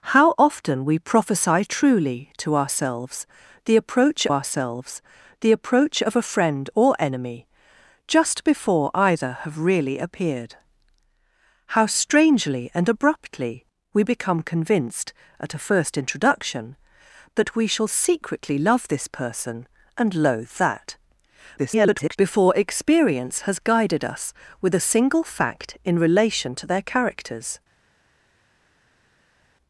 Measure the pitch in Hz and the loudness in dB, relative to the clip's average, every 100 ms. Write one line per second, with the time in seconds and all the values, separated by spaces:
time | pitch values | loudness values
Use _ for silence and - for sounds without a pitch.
0 | - 269 320 - - - - 131 135 160 | 4 4 6 6 2 2 -4 -2 0 -2
1 | - 226 - 202 190 165 208 - 285 226 | 2 0 2 -2 0 0 -2 0 4 4
2 | 139 120 139 - 160 147 139 - 139 120 | 0 -4 -12 -10 -2 0 0 -2 -4 -4
3 | 127 - - _ - _ - 220 - 254 | -10 -12 -14 _ -20 _ 2 2 4 2
4 | 277 - 196 139 - 151 127 120 - - | 2 2 0 0 -2 -4 -4 -6 -12 -16
5 | _ - - _ 220 185 - 247 302 - | _ -20 -20 _ 2 2 4 2 2 0
6 | 185 247 - - 165 139 135 - 262 - | 0 0 0 0 0 0 -2 2 2 2
7 | 147 127 123 117 _ _ _ _ _ _ | -2 -4 -8 -12 _ _ _ _ _ _
8 | - 320 320 - - 285 - 170 139 - | 0 2 2 0 0 0 2 0 0 2
9 | 196 170 131 127 160 156 170 190 135 135 | 2 2 -2 -8 -10 -4 0 0 0 -4
10 | 165 - 175 127 117 - _ _ _ _ | -8 -4 -4 -4 -10 -20 _ _ _ _
11 | _ _ _ _ _ _ _ 226 214 - | _ _ _ _ _ _ _ 0 2 0
12 | - 294 320 254 151 131 123 170 180 220 | 2 4 4 4 0 -4 -4 -2 -2 2
13 | - - - - 123 123 _ _ _ 208 | 0 -2 -10 -8 -8 -8 _ _ _ 0
14 | 208 247 190 165 - 165 160 208 120 - | 0 0 -2 -2 -2 -4 0 0 0 -8
15 | - _ _ _ - 147 - 196 147 - | -10 _ _ _ -12 -12 -2 0 0 -4
16 | 131 143 240 - - 127 113 135 _ _ | -6 0 0 0 -6 -10 -12 -18 _ _
17 | _ - _ - 208 226 220 - 220 - | _ -20 _ -2 -2 0 -2 -2 -2 0
18 | - 339 - - - 143 170 247 - 143 | 0 -2 -4 -10 -4 -2 2 0 0 -6
19 | - - 123 - 123 117 127 _ _ - | -6 -8 -8 -8 -10 -10 -14 _ _ -2
20 | 226 175 147 113 120 - 170 101 - - | -2 2 2 2 -6 -2 -2 -2 -12 -20
21 | _ _ _ _ - - 127 220 208 208 | _ _ _ _ -20 -6 -2 4 4 2
22 | 156 - 196 220 185 - 208 - - 330 | -2 0 0 4 4 4 0 -2 2 4
23 | 269 131 127 - - 190 - 226 208 160 | 4 0 -4 -6 -6 -4 0 2 2 -2
24 | - - - - - - 185 180 - 220 | -4 -8 -14 -14 -20 -4 0 0 2 2
25 | 262 330 330 - 127 - - - 185 175 | 2 2 -2 -4 -4 -4 -18 -8 -2 2
26 | 165 185 220 - 127 127 - 185 - 254 | 4 4 2 -2 -6 -10 -4 -4 -2 -2
27 | 233 - - 113 - - _ _ _ _ | -2 -4 -12 -12 -10 -12 _ _ _ _
28 | _ _ _ _ _ _ _ _ _ _ | _ _ _ _ _ _ _ _ _ _
29 | _ _ _ _ _ _ | _ _ _ _ _ _